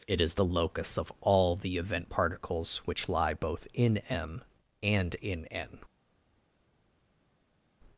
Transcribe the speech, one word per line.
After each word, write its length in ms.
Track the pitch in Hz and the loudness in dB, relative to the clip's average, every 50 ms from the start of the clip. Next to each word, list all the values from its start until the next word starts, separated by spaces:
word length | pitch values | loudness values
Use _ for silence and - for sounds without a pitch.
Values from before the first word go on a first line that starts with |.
| - | -2
It 120 | - 98 82 | 0 2 2
is 140 | 85 80 - | 2 2 4
the 120 | - 98 | 2 2
locus 520 | 87 90 85 82 82 - 82 - - - | 2 2 0 0 0 -2 -2 0 0 0
of 140 | - - - - - | 0 -2 -4 -10 -2
all 340 | - - 98 95 92 87 87 | 4 6 6 6 6 4 2
the 220 | 90 - 95 90 | 0 -2 -4 -2
event 340 | 87 85 101 92 82 85 - | -2 -4 -4 -4 -6 -6 -4
particles 680 | - - 90 82 - - - - 90 82 82 - - - - | 0 0 0 0 0 -6 -6 -4 -4 -2 0 0 0 0 0
which 240 | - 80 - - - | -2 -4 -4 -2 0
lie 240 | 90 80 82 78 82 | 0 2 2 0 0
both 340 | - - 80 80 - - - - | -2 -4 -4 -4 -6 -10 -8 0
in 240 | 123 120 117 110 104 - - | 2 4 4 4 2 0 -4
M 340 | - 85 80 80 80 123 - _ _ _ _ _ _ _ | -6 -6 -4 -6 -10 -12 -14 _ _ _ _ _ _ _
and 340 | - 104 104 101 92 85 - | -2 2 2 2 2 0 -4
in 300 | - - 104 90 82 78 | -6 -6 -6 -6 -6 -8
N. 320 | - - 90 73 - - - - - _ _ _ _ _ _ _ _ _ _ _ _ _ _ _ _ _ _ _ _ _ _ _ _ _ _ _ _ _ _ _ _ _ _ _ _ _ _ - - - | -8 -8 -8 -8 -8 -14 -20 -20 -20 _ _ _ _ _ _ _ _ _ _ _ _ _ _ _ _ _ _ _ _ _ _ _ _ _ _ _ _ _ _ _ _ _ _ _ _ _ _ -20 -20 -20